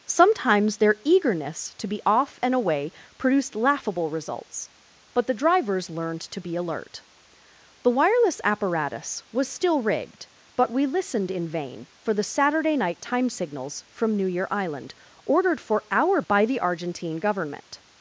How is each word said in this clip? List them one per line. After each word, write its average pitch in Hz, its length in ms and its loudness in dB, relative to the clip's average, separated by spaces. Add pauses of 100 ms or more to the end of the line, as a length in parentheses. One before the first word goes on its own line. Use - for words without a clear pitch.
Sometimes 214 720 4
their 208 260 6
eagerness 220 720 0
to - 100 -6
be 202 180 -4
off 233 360 2
and 254 120 0
away 165 380 0 (260)
produced 269 380 2
laughable 214 540 0
results, - 600 -8 (440)
but 240 140 0
the 254 60 0
drivers 233 560 0
learned 165 320 -4
to - 200 -10
be 170 140 -6
alert. 170 480 -6 (800)
The 247 80 4
wireless 370 520 4
apparatus 170 880 -2
was 254 160 0
still 330 340 0
rigged, 156 460 -4 (280)
but - 160 2
we 269 140 2
listened 262 460 -2
in 175 160 -4
vain 139 400 -8 (160)
for 226 100 0
the 202 100 0
Saturday 294 540 0
night 180 240 -2
time 247 280 0
signals 147 600 -8
from 220 260 0
New 196 120 0
Year 180 240 -2
Island, 160 420 -4 (320)
ordered 339 340 2
for - 320 -2
our 302 360 2
by 202 180 4
the 262 140 -2
Argentine 175 580 -4
Government. 180 640 -4 (200)